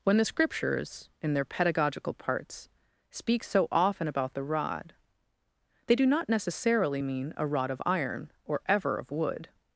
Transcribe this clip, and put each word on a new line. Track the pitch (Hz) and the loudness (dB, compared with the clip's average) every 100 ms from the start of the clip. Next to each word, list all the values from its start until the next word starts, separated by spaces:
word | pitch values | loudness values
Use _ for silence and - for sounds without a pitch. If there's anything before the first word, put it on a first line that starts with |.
When | - 214 | 4 4
the | |
Scriptures, | 220 - 320 - 131 135 147 - - _ | 4 2 0 2 0 0 -4 -12 -18 _
in | 156 | 0
their | 143 | 0
pedagogical | 139 - 175 165 147 - - | 0 0 2 2 0 0 -8
parts, | - - 127 - - - _ _ _ _ | -6 -4 -4 -4 -16 -18 _ _ _ _
speak | - - 233 | -8 -2 -2
so | - 196 175 | 2 0 2
often | 165 190 202 156 | 2 2 0 -4
about | 143 131 | -2 -4
the | - | -4
rod, | 139 156 147 82 165 _ _ _ _ _ _ _ _ _ - | -4 -4 -4 -6 -10 _ _ _ _ _ _ _ _ _ 2
they | |
do | 240 | 4
not | 269 294 330 | 4 2 2
necessarily | 220 - - 233 233 156 139 | 0 0 -2 2 2 2 0
mean | 139 131 139 - | -2 -4 -4 -4
a | 151 | -2
rod | 143 131 | 0 -2
of | 127 - | -2 0
iron | 180 131 - 160 _ | 0 -2 -6 -10 _
or | - 151 - | -4 -4 2
ever | 202 156 110 | 0 2 -4
of | - | -4
wood. | 151 160 - 160 _ _ | -2 -2 -2 -10 _ _